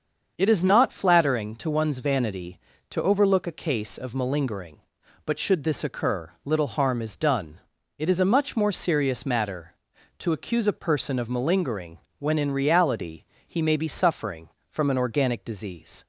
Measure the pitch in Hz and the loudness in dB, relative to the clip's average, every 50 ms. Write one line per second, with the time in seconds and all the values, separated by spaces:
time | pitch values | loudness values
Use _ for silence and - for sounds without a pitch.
0 | _ _ _ _ _ _ _ - 185 202 220 170 175 185 196 226 - - - - | _ _ _ _ _ _ _ 0 4 4 4 4 4 6 6 6 6 4 0 -2
1 | - 185 175 170 156 143 127 113 107 107 110 - - 165 151 151 156 156 139 127 | 2 4 6 6 6 4 0 0 -2 -6 -8 -6 -4 -2 0 0 0 0 -2 -2
2 | 113 143 135 135 123 110 95 92 87 87 90 _ _ _ _ _ _ _ - - | 0 0 2 2 0 0 -2 -6 -8 -8 -12 _ _ _ _ _ _ _ -6 -2
3 | - 185 202 180 208 196 190 185 - 175 - - - 165 131 110 107 - - - | 0 2 4 4 4 4 4 2 0 -4 -10 -4 -2 -2 0 0 -2 -6 -8 -8
4 | 127 123 107 135 127 127 139 147 143 123 107 98 90 82 78 - _ _ _ _ | -8 -6 -4 -2 -2 0 0 0 0 -2 -4 -6 -8 -12 -16 -20 _ _ _ _
5 | _ _ - _ _ - 151 - - - 196 160 131 160 147 - - 139 - - | _ _ -20 _ _ -6 -4 -4 0 0 0 2 2 -2 -2 -2 -4 -8 -6 -2
6 | - 131 107 90 82 78 _ _ _ 143 156 151 147 123 - - 139 131 123 120 | -2 -2 -2 -2 -6 -12 _ _ _ -2 0 0 0 -2 0 0 0 0 0 -2
7 | 113 107 - _ 160 151 131 107 85 76 78 - _ _ _ _ _ _ _ - | -4 -6 -6 _ 0 0 0 0 -4 -8 -16 -20 _ _ _ _ _ _ _ -4
8 | 151 165 185 160 185 190 220 277 277 - - 226 208 208 190 - - - 160 147 | -2 0 2 2 2 2 2 2 0 0 -2 0 0 0 -2 -2 -2 0 0 2
9 | 139 135 127 - - 135 123 117 107 98 92 87 85 - _ _ _ _ _ _ | 2 0 -2 -2 -2 -2 0 0 0 -2 -4 -10 -12 -16 _ _ _ _ _ _
10 | _ _ _ _ - 175 160 - - - 233 233 208 208 - _ - 170 156 135 | _ _ _ _ -2 -2 -2 -2 -2 -2 0 2 2 0 -2 _ 0 0 0 0
11 | - - 135 123 120 110 123 123 127 156 185 196 175 139 110 95 87 82 85 - | 0 -2 -2 -2 -2 -2 -2 -2 0 2 2 0 0 -2 -4 -6 -8 -10 -14 -18
12 | _ _ _ _ 143 147 156 151 147 143 139 139 135 143 160 180 175 147 120 95 | _ _ _ _ -2 0 0 0 0 0 0 0 2 4 4 4 4 2 0 -2
13 | 90 82 80 80 _ _ _ _ _ _ - 165 160 156 156 139 160 151 - - | -4 -8 -8 -12 _ _ _ _ _ _ -4 0 2 2 2 0 0 -6 -2 2
14 | - 170 - - - 104 85 80 82 - _ _ _ _ _ - 147 143 135 131 | 2 2 2 0 -8 -8 -8 -8 -14 -18 _ _ _ _ _ 0 0 2 2 0
15 | 127 120 - 147 135 127 120 110 _ - 107 95 110 98 90 80 - - - - | 0 0 0 0 2 2 0 -2 _ -8 -8 -6 -6 -8 -8 -10 -14 -18 -20 -20
16 | - | -18